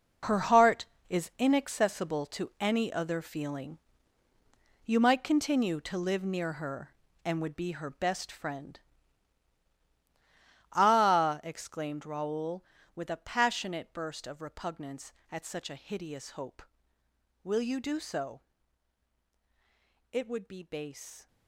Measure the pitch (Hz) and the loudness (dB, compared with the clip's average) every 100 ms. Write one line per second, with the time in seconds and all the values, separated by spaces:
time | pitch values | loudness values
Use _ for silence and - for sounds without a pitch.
0 | _ _ - 208 - 233 233 - - _ | _ _ 0 0 8 10 10 6 -8 _
1 | _ 180 160 - 262 277 269 - 208 - | _ -4 -4 0 4 4 2 0 0 2
2 | 165 151 143 - 180 _ 208 226 226 - | -4 -4 -4 -6 -8 _ 0 0 0 -2
3 | 165 165 - 156 147 143 139 160 _ _ | -4 -4 -4 -6 -6 -6 -10 -14 _ _
4 | _ _ _ _ _ _ _ _ - 226 | _ _ _ _ _ _ _ _ 0 4
5 | 240 262 - 302 294 277 214 156 - 185 | 6 4 4 2 4 2 2 -2 -4 -4
6 | 180 196 190 185 165 147 151 139 - _ | 0 -2 -2 -2 -4 -4 -8 -8 -12 _
7 | _ _ 170 165 160 151 175 147 151 - | _ _ -4 -2 -2 -4 -6 -6 -10 -2
8 | 180 190 - - 156 139 147 - _ _ | -2 -2 -8 -8 -8 -8 -12 -18 _ _
9 | _ _ _ _ _ _ _ _ _ _ | _ _ _ _ _ _ _ _ _ _
10 | _ _ _ _ _ _ _ 170 202 226 | _ _ _ _ _ _ _ 6 6 8
11 | 208 175 160 151 165 156 - - 151 147 | 8 6 4 0 -8 -12 -12 -6 -6 -6
12 | 151 151 151 156 160 180 _ _ _ - | -8 -6 -4 -4 -4 -6 _ _ _ -12
13 | 170 - - 247 240 - 196 165 - - | -8 -8 -4 2 2 2 -6 -8 -8 -8
14 | 160 - 127 147 151 - 180 160 143 139 | -8 -8 -12 -12 -12 -8 -8 -8 -12 -12
15 | - _ _ 165 - 175 - 139 - 208 | -16 _ _ -12 -8 -10 -10 -14 -10 -10
16 | 165 143 - - 131 - - _ _ _ | -8 -12 -12 -10 -12 -12 -20 _ _ _
17 | _ _ _ _ 180 214 240 269 269 302 | _ _ _ _ -4 -2 -2 -4 -4 -6
18 | - 156 135 113 _ _ _ _ _ _ | -6 -8 -8 -12 _ _ _ _ _ _
19 | _ _ _ _ _ _ _ _ _ _ | _ _ _ _ _ _ _ _ _ _
20 | _ 240 233 233 190 185 170 151 151 139 | _ -6 -4 -8 -8 -16 -10 -10 -10 -12
21 | - - _ _ | -18 -18 _ _